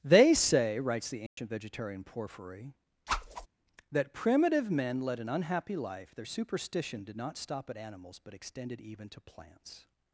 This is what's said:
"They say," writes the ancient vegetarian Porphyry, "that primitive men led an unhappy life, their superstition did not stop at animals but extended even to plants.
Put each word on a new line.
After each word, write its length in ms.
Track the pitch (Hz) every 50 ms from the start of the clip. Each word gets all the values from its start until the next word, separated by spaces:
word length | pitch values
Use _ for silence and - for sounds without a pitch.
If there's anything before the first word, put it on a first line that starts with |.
| -
"They 300 | 139 165 208 262 320 330
say," 460 | - - - 165 135 117 110 107 117
writes 300 | 135 127 117 113 - -
the 120 | 135 110
ancient 280 | 110 - _ - 123 104
vegetarian 540 | 113 107 104 107 - - 117 101 98 95 92
Porphyry, 720 | - - 120 107 101 - - 95 90 92 98 120 139 - _ _ _ _ _ _ - - - - - - - - _ _ _ _ _ _ - _ _
"that 220 | 143 147 135 - -
primitive 560 | - - 226 247 285 320 339 320 294 247 208
men 320 | 180 143 127 123 123 131
led 180 | 131 127 123 120
an 80 | 113
unhappy 480 | 113 131 170 175 156 180 175 - - 202
life, 380 | 165 123 95 95 95 95 - _
their 120 | - 110
superstition 800 | - - - 226 - - - - - - 175 156 - - 107 101
did 140 | 101 104
not 200 | 110 120 151 160
stop 320 | - - - 151 135 131 -
at 80 | 113
animals 420 | 110 110 110 104 92 90 87 90 -
but 160 | _ 107 104
extended 460 | 95 - - _ 131 123 123 123 107
even 280 | 107 107 107 101 107 104
to 100 | - -
plants. 680 | _ - - - 80 80 85 _ _ - - - - _ _ _ _ _